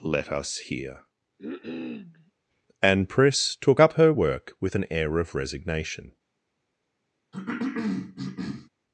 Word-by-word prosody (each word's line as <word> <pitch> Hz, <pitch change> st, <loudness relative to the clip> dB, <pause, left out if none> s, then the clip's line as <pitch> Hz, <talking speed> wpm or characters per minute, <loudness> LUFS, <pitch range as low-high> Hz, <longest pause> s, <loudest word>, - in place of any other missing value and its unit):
"Let 80 Hz, -2 st, -2 dB
us 70 Hz, -, -4 dB
hear." 65 Hz, -1 st, -9 dB, 1.8 s
And 95 Hz, 0 st, +4 dB
Pris 135 Hz, +1 st, +4 dB
took 140 Hz, +2 st, +4 dB
up 160 Hz, +1 st, +8 dB
her 160 Hz, 0 st, +7 dB
work 155 Hz, -, -2 dB
with 95 Hz, +1 st, -4 dB
an 95 Hz, -3 st, -2 dB
air 80 Hz, 0 st, -1 dB
of 85 Hz, -, -5 dB
resignation. 80 Hz, +3 st, -6 dB
90 Hz, 95 wpm, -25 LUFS, -, 1.8 s, up